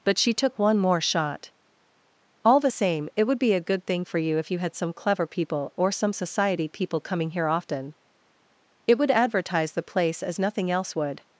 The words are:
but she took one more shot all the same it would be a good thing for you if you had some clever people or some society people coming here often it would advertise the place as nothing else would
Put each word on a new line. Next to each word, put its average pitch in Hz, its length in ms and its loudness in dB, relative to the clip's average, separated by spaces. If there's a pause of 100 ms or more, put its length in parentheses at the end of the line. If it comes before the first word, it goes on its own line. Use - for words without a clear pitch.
but 196 140 2
she - 160 2
took 262 240 -2
one 214 220 4
more 185 220 2
shot - 500 -2 (920)
all 254 160 8
the 277 120 2
same 165 480 0
it 214 80 4
would 247 140 0
be 233 140 4
a 175 160 0
good 190 160 -2
thing 180 200 -2
for - 140 -4
you 160 200 0
if 160 120 -4
you 180 80 -2
had 175 180 -4
some 170 160 -4
clever 185 340 -2
people 151 500 -4
or 185 140 2
some 208 220 -2
society 180 560 -2
people 170 320 -4
coming 165 300 -4
here 165 180 -2
often 151 460 -4 (920)
it 233 100 6
would 269 140 0
advertise 185 600 0
the - 160 -4
place 170 340 0
as 175 160 -4
nothing 190 320 -2
else 185 260 -2
would 147 280 -4 (180)